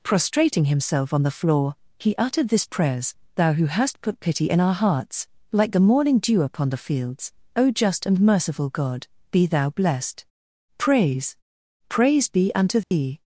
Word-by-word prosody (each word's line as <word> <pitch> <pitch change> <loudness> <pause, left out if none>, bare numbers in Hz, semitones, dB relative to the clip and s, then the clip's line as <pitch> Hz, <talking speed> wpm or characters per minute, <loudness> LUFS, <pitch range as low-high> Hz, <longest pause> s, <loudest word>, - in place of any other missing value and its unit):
Prostrating 210 - +2
himself 140 0 -1
on 145 -1 +2
the 145 - 0
floor, 145 -2 0 0.2
he 215 -1 -1
uttered 260 +3 0
this 220 -2 +2
prayers 130 -7 -2 0.2
"Thou 165 -3 +3
who 160 +1 +1
hast 235 - -1
put 215 -2 -5
pity 160 -2 -1
in 170 +2 +2
our 185 +1 +3
hearts, 185 -8 -1 0.2
like 215 +1 +2
the 185 - +2
morning 260 +7 +5
dew 210 -3 +2
upon 140 0 -3
the 135 - -3
fields, 130 -1 -6 0.2
O 255 +3 +4
just 215 -7 0
and 190 -1 +2
merciful 165 -9 +2
God, 130 -4 -5 0.3
be 180 -1 +4
Thou 150 -4 0
blessed! 150 -6 -2 0.5
Praise! 165 - +1 0.5
praise 265 +2 +3
be 185 +1 +1
unto 190 +4 +2
Thee! 155 -7 -3
175 Hz, 165 wpm, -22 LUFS, 145-215 Hz, 0.5 s, morning